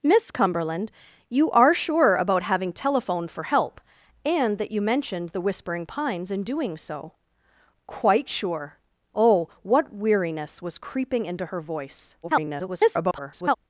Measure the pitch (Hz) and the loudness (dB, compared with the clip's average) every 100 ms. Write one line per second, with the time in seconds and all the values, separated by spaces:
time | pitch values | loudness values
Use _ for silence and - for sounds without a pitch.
0 | 285 427 - - 196 175 160 165 214 _ | 4 4 2 2 0 2 -4 -4 -6 _
1 | - _ _ 247 311 233 262 349 - 302 | -20 _ _ 0 4 6 6 4 0 4
2 | 214 185 180 185 185 185 185 170 277 269 | 4 4 2 0 2 0 -2 -4 -2 0
3 | - 180 170 - 160 277 156 - _ _ | 0 -4 -4 -8 0 0 0 -8 _ _
4 | _ _ 294 339 262 196 214 214 202 262 | _ _ -2 0 0 -2 -4 -2 0 -2
5 | - 180 170 190 185 185 - 170 165 - | -2 -8 -6 -4 -2 -4 -6 -8 -6 -6
6 | 294 180 180 196 196 294 240 160 - 151 | -4 -4 -4 -6 -4 -4 -4 -6 -8 -10
7 | 170 _ _ _ _ _ _ _ - - | -12 _ _ _ _ _ _ _ -18 0
8 | 220 208 - - 185 160 147 _ _ _ | 4 4 2 -6 -4 -6 -8 _ _ _
9 | _ - 226 190 160 _ 190 262 - 202 | _ 4 6 6 2 _ 2 2 2 -4
10 | 214 208 170 156 151 - 175 - - 262 | 0 2 0 -4 -4 -4 -4 -10 -6 -6
11 | 262 247 175 175 180 180 156 156 135 - | -2 -2 -4 -6 -6 -6 -6 -8 -4 -4
12 | - - 170 311 151 143 180 180 440 - | -4 -6 -2 -2 0 -6 -6 2 2 2
13 | 175 - 143 - 175 247 | -2 -4 -10 -6 -2 -2